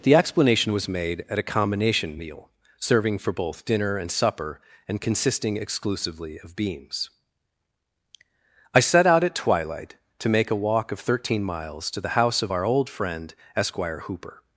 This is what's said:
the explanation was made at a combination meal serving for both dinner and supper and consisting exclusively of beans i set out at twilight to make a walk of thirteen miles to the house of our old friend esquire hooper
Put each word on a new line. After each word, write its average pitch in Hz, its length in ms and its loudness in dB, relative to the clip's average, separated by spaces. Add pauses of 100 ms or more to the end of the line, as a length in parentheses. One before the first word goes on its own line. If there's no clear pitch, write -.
the 135 120 8
explanation 131 580 4
was 101 160 -2
made 87 400 -2
at 104 80 -2
a 104 60 -2
combination 101 720 0
meal 80 320 -14 (300)
serving 107 400 2
for - 120 -2
both 87 340 -4
dinner 104 320 0
and 87 140 -6
supper 78 480 -2 (280)
and 101 120 -4
consisting 113 580 0
exclusively 85 840 -6
of 87 120 -18
beans 87 560 -6 (1600)
i 127 60 10
set 175 260 6
out 165 180 6
at 180 120 -2
twilight 80 640 -2 (220)
to 117 100 0
make 110 200 2
a 110 60 2
walk 107 380 -2
of 101 60 -8
thirteen 120 440 -2
miles 80 480 -6
to - 80 -8
the 92 100 -6
house 117 320 2
of 95 120 -4
our 90 120 -2
old 127 260 0
friend 82 440 -6 (220)
esquire 85 460 -2
hooper - 420 -12 (120)